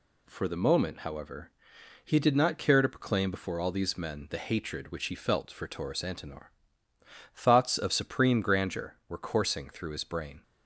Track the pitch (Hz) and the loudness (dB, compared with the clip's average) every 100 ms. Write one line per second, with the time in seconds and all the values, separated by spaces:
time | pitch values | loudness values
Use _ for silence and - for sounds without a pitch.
0 | _ _ _ - 92 85 110 165 85 - | _ _ _ -4 -2 2 4 4 2 -4
1 | 80 78 76 67 - _ _ - - - | -6 -6 -8 -12 -14 _ _ -20 -20 -20
2 | - 151 147 139 160 - - 135 131 - | 0 2 4 4 2 2 4 4 4 -2
3 | - 98 95 87 - 85 90 92 95 - | -2 0 0 -2 -4 -2 0 0 -2 -2
4 | 82 73 73 - - 110 - 71 69 76 | -6 -6 -8 -8 -2 -2 -2 -8 -8 -8
5 | - - - 90 - - 82 - 71 69 | -6 -4 0 0 -2 -12 -10 -6 -6 -4
6 | 92 87 73 67 - _ _ _ _ _ | -6 -8 -10 -14 -18 _ _ _ _ _
7 | _ - - - - 123 - - 98 - | _ -20 -20 0 6 6 6 -2 -2 -2
8 | - - 127 120 98 95 95 - - _ | -4 2 4 4 4 2 2 -4 -10 _
9 | _ 87 - 110 - 82 69 - 82 76 | _ -10 -2 0 0 -4 -8 -10 -8 -8
10 | - 82 73 76 _ _ | -6 -6 -6 -16 _ _